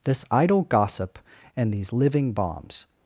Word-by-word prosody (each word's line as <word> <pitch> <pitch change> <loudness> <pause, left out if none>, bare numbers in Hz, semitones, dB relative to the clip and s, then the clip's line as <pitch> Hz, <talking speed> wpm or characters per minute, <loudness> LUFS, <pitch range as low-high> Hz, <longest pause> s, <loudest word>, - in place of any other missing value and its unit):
This 135 +1 -1
idle 175 +9 +4
gossip 100 - 0 0.4
and 115 -4 0
these 100 +1 -5
living 135 0 +2
bombs! 85 -7 -4
120 Hz, 135 wpm, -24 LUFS, 100-140 Hz, 0.4 s, idle